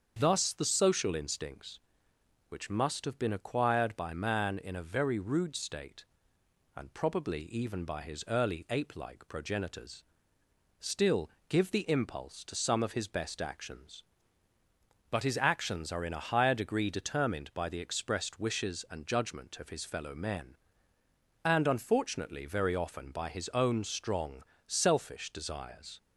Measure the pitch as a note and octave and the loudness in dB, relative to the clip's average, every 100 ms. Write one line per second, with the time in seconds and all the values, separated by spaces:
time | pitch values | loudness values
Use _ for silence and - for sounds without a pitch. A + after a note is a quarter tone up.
0 | _ - D3 F#3+ - - D#3+ - F#3+ F#3 | _ 2 4 4 2 0 0 6 6 6
1 | G#2 E2 D2 - D2 C#2+ - - _ _ | 2 0 -2 -4 -6 -8 -14 -16 _ _
2 | _ _ _ _ _ E2 - G2+ C#3 - | _ _ _ _ _ -12 -4 2 2 0
3 | C#3+ - A#2 G2+ - B2 A#2+ A#2+ A#2 G#2+ | -6 -2 0 0 -2 2 4 6 2 0
4 | E2+ E2 A2 A2 G2+ G2 F#2+ F2+ E2 A2+ | -4 -2 0 2 2 -2 -4 -6 -2 0
5 | C#3+ A2+ F#2+ D3+ F3 - - D2+ D2 - | 2 0 0 0 0 -4 -6 -8 -10 -16
6 | - _ _ _ _ _ _ - C#2 - | -20 _ _ _ _ _ _ -14 -14 -2
7 | D#3+ E3+ C#3+ D#2 D#2+ A2+ A#2+ G2 E2 D2+ | 0 0 -2 -4 -4 -4 -2 -4 -4 -4
8 | D#2+ D2+ - A2+ A#2 E2 - C3 D3+ E2 | -6 -8 0 2 2 0 -2 -2 -2 -8
9 | B1+ C2 - E2 D#2 G#2 F2+ - D2+ - | -10 -12 -10 -8 -2 -2 -2 -6 -12 -16
10 | _ _ _ _ _ _ _ _ - - | _ _ _ _ _ _ _ _ -8 2
11 | G3+ A#2 D#2 _ _ E3+ F#3 G#3+ E3+ D3 | 4 4 0 _ _ 2 4 0 2 2
12 | A2 - C2 - - - - A2+ A2+ A#2+ | 2 -4 -10 -14 -8 -2 2 2 2 -2
13 | G#2 F2+ D#2+ - D#2 - - B1+ C2+ - | -2 -4 -4 -4 -6 -6 -12 -14 -16 -20
14 | _ _ _ _ _ _ _ _ _ _ | _ _ _ _ _ _ _ _ _ _
15 | _ A2+ C3+ A#2+ C#3 E3+ - F2 D#2 F2 | _ 0 2 4 2 2 -2 -4 -2 -2
16 | E2+ D#2+ - A#2 B2+ B2 G2 G#2+ G#2 F#2 | -2 -4 2 4 6 4 2 2 2 0
17 | - D3 C3+ D#2+ D2 - E2+ E2+ F2 - | -2 0 0 0 -4 -4 -2 -4 -4 -6
18 | - G2+ - - A2 - G#2 F2 - D#2+ | -2 -2 -2 -4 -2 0 -2 -4 -8 -10
19 | D2+ A#2+ A#2 C#2+ B1+ - E2+ D#2+ - E2+ | 0 0 0 -8 -12 -14 -10 -10 -6 -6
20 | D2 C#2+ G#2 F#2+ C2 - _ _ _ _ | -6 -4 -2 -4 -6 -20 _ _ _ _
21 | _ _ _ _ E3 D#3+ D3 B2 - A#3+ | _ _ _ _ 2 4 6 2 4 4
22 | - - - D2+ C#2+ G2+ F#2+ F2+ E2+ - | 4 -4 -4 -6 -2 2 4 4 0 -4
23 | C2 C#2 E2 F#2 E2+ B2 B2+ A2+ G#2 - | -8 -6 -4 -6 -2 2 4 2 0 -4
24 | - F#2+ D2+ C2 - _ - - F#3 D3+ | 0 0 -2 -8 -18 _ -4 2 4 4
25 | - - - - - D2 B1+ B1 - - | 2 -10 -8 -8 -6 -6 -8 -14 -16 -18
26 | _ | _